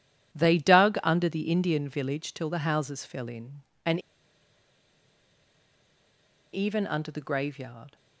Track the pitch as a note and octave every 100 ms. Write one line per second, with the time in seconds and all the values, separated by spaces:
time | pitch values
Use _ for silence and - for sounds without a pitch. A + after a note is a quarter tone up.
0 | _ _ _ D3 E3+ E3+ C#3+ F#3 G#3 G3+
1 | - E3+ E3+ E3 D#3 E3+ F3+ D3+ C#3+ D3
2 | C3 D3 - - D#3 E3+ D#3 D#3 C3+ C#3
3 | - C#3+ A#2+ A#2 A#2+ C#3+ _ _ E3 E3
4 | - _ _ _ _ _ _ _ _ _
5 | _ _ _ _ _ _ _ _ _ _
6 | _ _ _ _ _ G3 G3+ G#3+ G3 D3+
7 | D3+ D3+ C#3 C#3 C#3+ C#3 B2 A#2+ A#2 _
8 | _ _